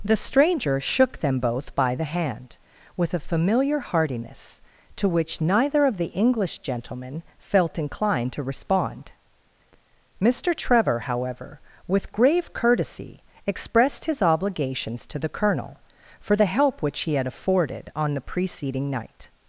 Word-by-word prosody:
The 220 +2 +4
stranger 270 - +3
shook 260 - +2
them 135 -4 0
both 125 +2 -3
by 130 -2 +2
the 155 +3 -4
hand, 145 -8 -5 0.4
with 175 -1 -1
a 175 - 0
familiar 225 - +1
heartiness 155 - -3 0.4
to 200 - +1
which 165 -3 -1
neither 265 - +3
of 260 -8 +1
the 170 -1 -1
English 210 -1 +1
gentlemen 130 +3 -7 0.2
felt 180 -5 +1
inclined 150 - -1
to 145 - -5
respond. 135 +8 -2 1.1
Mister 255 - +2
Trevor, 230 - +3
however, 125 +4 -5 0.3
with 195 +2 -1
grave 290 +11 +3
courtesy, 240 0 0 0.2
expressed 235 +7 +2
his 310 -8 -2
obligations 160 - 0
to 150 - -7
the 155 - -3
colonel 210 -1 -2 0.4
for 205 - +2
the 210 0 +5
help 265 +6 +1
which 145 -1 -1
he 155 -3 -1
had 130 -1 0
afforded 175 0 -1
on 150 -1 -1
the 140 - -4
preceding 140 -6 -3
night. 130 -4 -8
170 Hz, 140 wpm, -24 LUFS, 135-220 Hz, 1.1 s, the